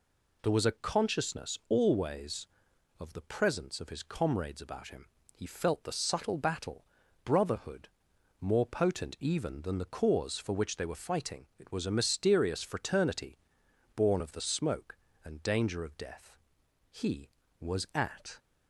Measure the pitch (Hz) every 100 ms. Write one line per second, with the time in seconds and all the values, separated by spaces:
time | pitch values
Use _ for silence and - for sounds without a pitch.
0 | _ _ _ _ 107 107 110 - - 208
1 | 220 - - - - - _ 226 226 110
2 | 80 71 71 - - _ _ _ _ _
3 | 82 82 - - 208 120 67 - 82 78
4 | - - 165 110 76 69 65 67 - 65
5 | - _ _ _ 90 - 175 151 - -
6 | - 170 - 170 160 160 - - _ _
7 | _ _ - 160 202 117 - 67 - _
8 | _ _ _ _ 92 113 120 - 180 -
9 | 67 - 147 175 92 67 85 92 90 -
10 | 226 123 67 - - 98 107 - 85 85
11 | - 175 - 67 - _ - 95 90 107
12 | 120 - 190 196 101 80 - - - 196
13 | 180 - 67 65 _ _ _ _ _ -
14 | 107 95 82 - - - 151 113 - -
15 | _ _ 82 78 104 110 113 87 80 -
16 | 65 - - - _ _ _ _ _ -
17 | 214 76 71 _ _ _ 85 95 - 156
18 | 120 - - - _ _